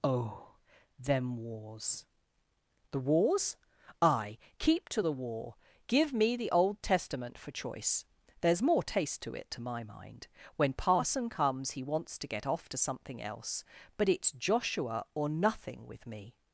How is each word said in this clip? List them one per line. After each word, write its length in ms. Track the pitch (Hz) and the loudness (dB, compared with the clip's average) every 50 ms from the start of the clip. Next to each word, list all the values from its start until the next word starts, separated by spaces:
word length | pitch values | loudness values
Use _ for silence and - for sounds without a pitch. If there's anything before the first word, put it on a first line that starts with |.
| - | 2
"Oh, 520 | 143 127 123 117 107 92 - - - - _ _ _ - - _ _ _ | 2 2 2 0 -2 -6 -10 -14 -20 -20 _ _ _ -20 -20 _ _ _
them 400 | - 127 139 139 131 127 123 123 | -8 0 2 2 2 2 -2 -4
wars." 680 | 117 113 117 113 107 107 107 110 110 - - - - - _ _ _ _ _ _ _ _ _ _ _ _ _ _ _ _ _ | -4 -6 -8 -8 -8 -10 -12 -12 -8 -6 -6 -6 -8 -10 _ _ _ _ _ _ _ _ _ _ _ _ _ _ _ _ _
"The 100 | - 139 | -4 -2
wars?" 560 | 127 135 151 165 202 269 381 381 - - - _ _ _ _ _ _ - - _ | 2 4 6 6 6 6 4 2 0 -2 -6 _ _ _ _ _ _ -20 0 _
"Aye, 380 | 170 165 139 113 104 104 117 - - - _ | 4 6 6 4 -2 -6 -10 -14 -18 -20 _
keep 320 | _ - 311 320 339 _ - | _ 4 4 4 4 _ -4
to 140 | - 226 | -2 0
the 100 | 180 160 | 2 2
war! 440 | 147 131 127 120 113 113 - - - _ _ _ _ _ _ | 0 0 -4 -6 -6 -6 -8 -10 -12 _ _ _ _ _ _
Give 260 | - 226 277 320 294 269 | 2 4 4 4 4 4
me 240 | 220 214 226 240 | 2 4 4 2
the 120 | 247 233 - | 0 0 4
Old 300 | - 175 185 196 208 _ | 4 4 4 4 0 _
Testament 560 | - - 196 175 - - - 127 123 120 - | 2 2 2 2 2 -4 -6 -6 -6 -10 -10
for 140 | - - - | -12 -14 -10
choice. 540 | - - - 123 - 110 - - - - - _ _ _ _ - _ - | -10 -8 -8 -8 -8 -4 -4 -2 -2 -4 -6 _ _ _ _ -20 _ 0
There's 220 | - 170 170 175 | 2 2 4 4
more 200 | 226 311 339 226 | 4 4 4 4
taste 380 | - - - 202 160 - - - - | 2 2 0 0 0 0 -4 -8 -8
to 100 | - - | -8 -8
it, 160 | - - _ | -8 -10 _
to 100 | - - | -10 -8
my 240 | 117 123 120 117 113 | -6 -6 -6 -6 -8
mind. 440 | 104 107 107 98 101 107 113 - - _ - - - _ | -10 -14 -16 -16 -16 -16 -16 -18 -20 _ -20 -20 -14 _
When 160 | - 151 135 | 2 2 2
parson 560 | 131 - - - 185 175 - - - 269 240 | 2 0 4 4 4 4 4 2 -2 -2 -2
comes 440 | 233 - - 151 139 131 131 135 - | -4 0 2 2 2 2 0 -6 -8
he 120 | - 139 131 | -6 -6 -4
wants 340 | 139 151 156 - - - - | -2 -2 -2 -2 -4 -10 -12
to 80 | - | -8
get 180 | - 113 107 107 | -6 -6 -4 -2
off 240 | 123 151 165 - - | -2 -2 -2 -4 -8
to 80 | - | -6
something 440 | - - - 131 - _ - 127 117 | -4 -4 -4 -4 -6 _ -12 -10 -8
else; 400 | 113 104 104 113 - - - - - _ - - - - _ | -8 -8 -8 -8 -8 -8 -8 -8 -10 _ -20 -20 -20 -18 _
but 100 | - 214 | 0 2
it's 240 | 190 180 - - - | 2 2 2 0 -6
Joshua 760 | - 127 - - 214 240 - - - - 143 113 113 113 - _ _ | -6 -4 0 2 2 2 2 -2 -2 -2 -2 -2 -2 -4 -6 _ _
or 140 | 151 147 | -2 -2
nothing 580 | 147 151 160 185 214 214 - - - 123 123 117 | 0 0 2 2 2 2 0 -10 -12 -12 -12 -14
with 200 | 123 113 - - | -14 -16 -14 -12
me. 280 | 120 113 107 98 117 _ _ _ _ | -12 -12 -12 -12 -16 _ _ _ _